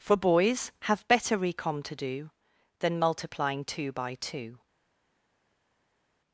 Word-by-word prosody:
For 205 - +4
boys 190 +6 +4 0.2
have 210 -3 +1
better 240 -2 +5
recom 165 -5 -3
to 155 - -9
do 140 +2 -7 0.5
Than 170 -1 0
multiplying 160 -4 -1
two 145 -1 -5
by 125 -1 -6
two! 125 -3 -8
160 Hz, 115 wpm, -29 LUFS, 140-180 Hz, 0.5 s, better